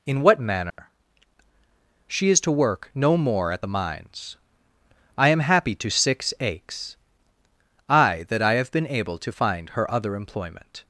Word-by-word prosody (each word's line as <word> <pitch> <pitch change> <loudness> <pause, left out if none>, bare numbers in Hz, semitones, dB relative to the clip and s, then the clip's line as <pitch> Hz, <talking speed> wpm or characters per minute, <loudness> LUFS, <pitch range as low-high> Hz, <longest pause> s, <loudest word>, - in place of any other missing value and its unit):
In 135 -1 -2
what 210 +7 +7
manner?" 95 -7 -5 1.2
"She 195 - 0
is 190 -3 +7
to 165 - -1
work 150 -1 0
no 145 +5 +3
more 105 - -1
at 90 - -7
the - - -8
mines. 95 -5 -7 0.8
I 135 +2 +6
am 160 +1 +4
happy 170 - +3
to - - -6
six - - +2
aches - - -7 0.9
I 80 +1 +4
that 110 -1 -1
I 105 +1 +4
have 125 +1 -1
been 160 +1 -1
able 110 -11 -5
to - - -8
find 85 -2 -3
her 110 +3 -3
other 110 -4 -3
employment.' 100 -1 -12
120 Hz, 160 wpm, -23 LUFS, 95-150 Hz, 1.2 s, what